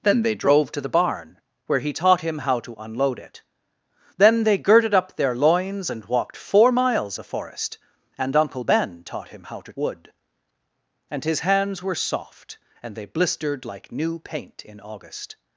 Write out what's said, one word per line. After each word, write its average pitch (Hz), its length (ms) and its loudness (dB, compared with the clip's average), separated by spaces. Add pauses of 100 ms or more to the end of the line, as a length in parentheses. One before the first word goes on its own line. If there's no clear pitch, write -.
Then 123 200 2
they 110 120 0
drove 143 360 4
to 143 100 -6
the 127 80 -8
barn, 117 500 -2 (280)
where 139 120 2
he 143 140 -4
taught 180 280 4
him 160 180 -6
how 127 220 -2
to 117 160 -12
unload 110 420 -2
it. - 220 -20 (760)
Then 226 260 6
they 208 140 4
girded 208 360 4
up 185 220 0
their 131 200 0
loins 180 540 2
and 113 160 -8
walked 113 320 -2
four 226 340 4
miles 240 460 -2
the 107 100 -12
forest, - 540 -8 (380)
and 131 200 -2
Uncle 135 280 0
Ben 117 380 0
taught 101 260 -10
him 90 160 -18
how 107 180 -10
to 107 120 -18
wood. 135 360 -6 (1000)
And 135 120 -6
his 160 180 -2
hands 196 420 -2
were 185 120 -4
soft, - 640 -8 (240)
and 110 140 -12
they 104 100 -10
blistered 151 600 -4
like 98 260 -12
new 160 280 -4
paint - 460 -12
in 104 140 -16
August. 104 560 -14 (220)